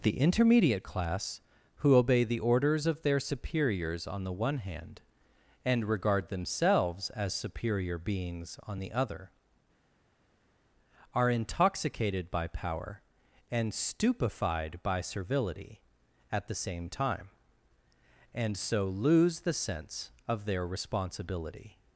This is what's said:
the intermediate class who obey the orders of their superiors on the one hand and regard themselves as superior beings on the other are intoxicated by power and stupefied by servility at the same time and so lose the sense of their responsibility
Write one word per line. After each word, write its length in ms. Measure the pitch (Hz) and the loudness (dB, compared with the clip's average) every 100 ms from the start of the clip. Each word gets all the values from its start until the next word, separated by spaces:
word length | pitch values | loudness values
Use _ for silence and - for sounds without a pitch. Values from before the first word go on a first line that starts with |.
the 160 | 120 82 | 2 4
intermediate 640 | 147 196 226 240 165 98 | 2 6 6 6 6 2
class 580 | - 95 85 92 - - _ _ _ - | -2 -4 -2 -2 -6 -12 _ _ _ 0
who 180 | 143 | 6
obey 280 | 127 123 123 | 6 6 4
the 160 | 113 117 | 4 0
orders 480 | 117 123 143 151 151 | 2 4 4 2 0
of 160 | 156 | -2
their 160 | 147 139 | 0 0
superiors 880 | - 139 - 160 143 95 80 85 80 | -2 -6 -4 0 2 0 -2 -4 -6
on 160 | 98 | -6
the 80 | 92 | -4
one 280 | 90 120 143 | -2 -2 -2
hand 420 | 98 78 85 90 _ _ _ _ _ _ | -6 -8 -12 -18 _ _ _ _ _ _
and 220 | 127 123 107 | 0 0 2
regard 420 | 107 107 98 90 | 0 2 2 0
themselves 800 | 92 90 - 175 185 90 90 - | -6 -4 0 4 4 2 -4 -10
as 220 | - 101 | -4 -4
superior 640 | - 101 - 117 101 90 87 | -4 -8 -4 -2 0 -2 -4
beings 640 | 90 95 87 85 85 - - | -2 -2 -4 -8 -10 -12 -8
on 140 | 98 | -8
the 120 | 95 | -4
other 380 | 120 127 82 95 _ _ _ _ _ _ _ _ _ _ _ _ _ _ _ _ _ - | -4 -4 -6 -12 _ _ _ _ _ _ _ _ _ _ _ _ _ _ _ _ _ -6
are 160 | 123 123 | 2 2
intoxicated 1000 | 120 110 - 190 - 143 - 107 95 85 | 2 0 4 2 4 -6 0 0 0 -2
by 160 | 87 82 | -2 -2
power 540 | - 87 80 - 101 _ _ _ _ _ | -4 -4 -4 -6 -12 _ _ _ _ _
and 240 | 120 113 | -2 -2
stupefied 1040 | - - - 226 240 113 - 92 82 80 85 | -4 -8 0 0 2 -2 0 -2 0 -4 -4
by 180 | 101 92 | -2 -2
servility 800 | - 101 90 139 101 82 - 110 _ _ _ _ _ | -2 -6 -2 0 0 -4 -12 -18 _ _ _ _ _
at 180 | 104 - | -4 -2
the 60 | |
same 340 | 104 - 85 87 | -6 -4 -6 -6
time 400 | - 135 90 95 _ _ _ _ _ _ _ _ _ - | -2 -2 -2 -8 _ _ _ _ _ _ _ _ _ -12
and 220 | 127 113 101 | -4 -4 -4
so 300 | - 110 98 | 0 0 0
lose 540 | 95 131 165 175 165 | 0 4 6 4 2
the 120 | 175 | -4
sense 580 | 151 - 80 76 - - - - | -4 -4 -6 -8 -12 -14 -12 -4
of 200 | 113 104 | -4 0
their 200 | 92 87 | -2 -2
responsibility 1080 | 92 - 101 92 - 87 90 78 - 104 _ _ | -6 -4 -2 -2 -6 -6 -4 -6 -10 -18 _ _